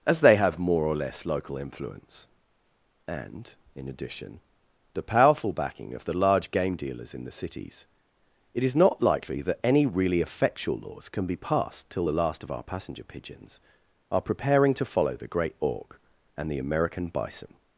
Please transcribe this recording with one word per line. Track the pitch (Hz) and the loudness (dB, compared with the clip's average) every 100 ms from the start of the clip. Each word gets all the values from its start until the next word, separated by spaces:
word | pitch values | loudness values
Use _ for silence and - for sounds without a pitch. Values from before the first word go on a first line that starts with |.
As | - 160 | 2 6
they | 139 | 8
have | 104 98 80 | 8 4 2
more | 90 82 | 2 2
or | 78 | 2
less | 76 67 - 85 | 0 -4 -6 -4
local | 73 - 69 | -4 -4 -10
influence, | 69 - 65 50 _ - - _ _ _ _ _ _ _ - | -10 -10 -10 -12 _ -16 -16 _ _ _ _ _ _ _ -10
and, | 80 57 67 120 - _ | -8 -8 -14 -16 -20 _
in | 69 67 | -12 -12
addition, | 65 64 - - - _ _ _ _ _ | -10 -10 -10 -14 -16 _ _ _ _ _
the | - | -10
powerful | - 110 139 147 110 | 0 8 8 6 -2
backing | 80 69 - 53 | -2 -4 -6 -12
of | 64 | -8
the | - 85 | -4 2
large | 98 98 - | 4 4 2
game | 95 92 | -2 0
dealers | 90 69 60 60 | -2 -6 -8 -10
in | 64 | -10
the | 62 | -8
cities, | - 85 - 50 - - _ _ _ _ _ _ | -8 -8 -10 -12 -14 -18 _ _ _ _ _ _
it | - | -2
is | 131 | 0
not | 131 185 - | 4 4 6
likely | 110 76 - 69 | 2 2 -2 -4
that | 76 87 | -2 0
any | 117 143 | 4 4
really | 143 90 92 87 | 4 2 2 2
effectual | 80 - 135 - - 60 | 0 0 -2 0 -4 -4
laws | - - - | -6 -12 -8
can | - 90 | -6 -4
be | |
passed | 87 - 147 - - - | -6 -2 -2 -2 -8 -8
till | 95 | -2
the | 82 | 0
last | 80 82 80 | 2 0 -2
of | 85 | -8
our | 62 | -8
Passenger | - 95 - 64 | -6 -8 -8 -14
Pigeons | - - - - - - _ _ _ _ _ | -14 -16 -16 -18 -20 -20 _ _ _ _ _
are | 92 | -2
preparing | - 104 135 139 139 | 0 -4 2 4 6
to | 127 | 2
follow | 131 - 73 62 | 0 2 0 -2
the | 60 | -4
great | 85 82 - | -2 -2 0
auk | 73 57 - - _ _ _ - | -2 -2 -10 -20 _ _ _ -8
and | 80 | -4
the | 71 | -4
American | 67 78 82 - 87 | -2 0 0 -2 -4
bison." | 65 53 - - - _ | -4 -6 -8 -14 -20 _